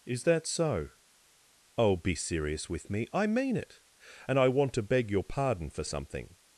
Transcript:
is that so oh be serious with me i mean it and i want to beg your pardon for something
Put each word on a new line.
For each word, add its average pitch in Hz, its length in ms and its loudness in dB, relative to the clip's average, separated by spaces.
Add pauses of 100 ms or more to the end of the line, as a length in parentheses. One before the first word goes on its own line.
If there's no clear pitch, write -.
is 123 200 -6
that 165 240 2
so 107 420 -2 (880)
oh 107 180 6
be 87 200 0
serious 76 520 -4
with 85 220 -6
me 107 240 -2
i 202 140 0
mean 247 280 0
it - 280 -8 (460)
and 135 100 2
i 131 80 6
want 131 280 2
to 117 80 0
beg 120 280 2
your 95 140 2
pardon 110 460 -2
for 78 120 -8
something 69 540 -8 (200)